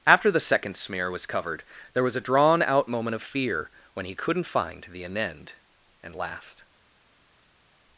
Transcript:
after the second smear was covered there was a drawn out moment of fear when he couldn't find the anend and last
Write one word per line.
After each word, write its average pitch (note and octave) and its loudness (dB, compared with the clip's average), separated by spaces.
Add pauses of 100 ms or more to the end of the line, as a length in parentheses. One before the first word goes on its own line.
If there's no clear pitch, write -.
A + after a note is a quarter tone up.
after F#3 8
the E3 2
second G#2 0
smear F#2 -4
was F2 -8
covered E2+ -6 (300)
there B2+ 0
was B2 0
a B2 -2
drawn D3 4
out C3+ 2
moment A#2 -2
of A2 -8
fear A2 -4 (220)
when F#2+ -8
he F#2 -10
couldn't E3+ -2
find E2+ -4
the F2+ -12
anend F2+ -6 (500)
and E2 -16
last - -10 (1300)